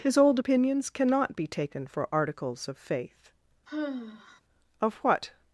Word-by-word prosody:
His 275 -1 +2
old 280 -2 +8
opinions 265 +1 +2
cannot 265 0 +2
be 165 - -3
taken 145 -3 -5
for 145 +2 -5
articles 150 -5 -2
of 135 0 -9
faith. - - -7 1.5
Of 220 0 +1
what - - +2
230 Hz, 130 wpm, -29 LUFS, -, 1.5 s, old